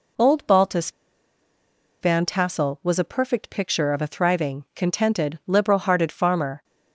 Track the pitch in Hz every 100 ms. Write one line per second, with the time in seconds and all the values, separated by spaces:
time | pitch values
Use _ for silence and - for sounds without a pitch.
0 | _ - 247 302 - 190 196 175 - _
1 | _ _ _ _ _ _ _ _ _ _
2 | 175 170 175 190 180 - 143 143 175 175
3 | 170 - 254 160 - - 190 - 147 143
4 | 151 - 175 180 147 135 - - 180 -
5 | 220 214 147 156 - 196 208 196 196 180
6 | 165 - 180 180 139 139 _ _ _